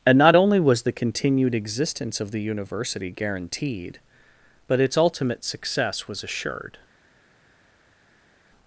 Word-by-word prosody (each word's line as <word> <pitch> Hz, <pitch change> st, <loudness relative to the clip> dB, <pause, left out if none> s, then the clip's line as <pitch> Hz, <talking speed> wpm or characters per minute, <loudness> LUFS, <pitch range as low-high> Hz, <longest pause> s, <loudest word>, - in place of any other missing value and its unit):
And 130 Hz, +1 st, +8 dB
not 165 Hz, +4 st, +9 dB
only 195 Hz, +2 st, +6 dB
was 125 Hz, -7 st, +3 dB
the 125 Hz, -, 0 dB
continued 130 Hz, +2 st, 0 dB
existence 115 Hz, +1 st, -3 dB
of 105 Hz, -2 st, -7 dB
the 110 Hz, -, -5 dB
University 105 Hz, -1 st, -5 dB
guaranteed, 100 Hz, -, -6 dB, 0.7 s
but 130 Hz, 0 st, +2 dB
its 135 Hz, +3 st, +2 dB
ultimate 160 Hz, -7 st, +1 dB
success -, -, -3 dB
was -, -, -7 dB
assured. -, -, -7 dB
125 Hz, 120 wpm, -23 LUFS, 110-140 Hz, 0.7 s, not